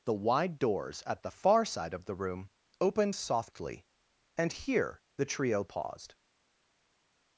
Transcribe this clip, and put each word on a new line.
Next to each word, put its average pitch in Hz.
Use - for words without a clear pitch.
The 113
wide 135
doors 85
at -
the 92
far 220
side 85
of 90
the 101
room 95
opened 196
softly, -
and 170
here 160
the 139
trio 110
paused. -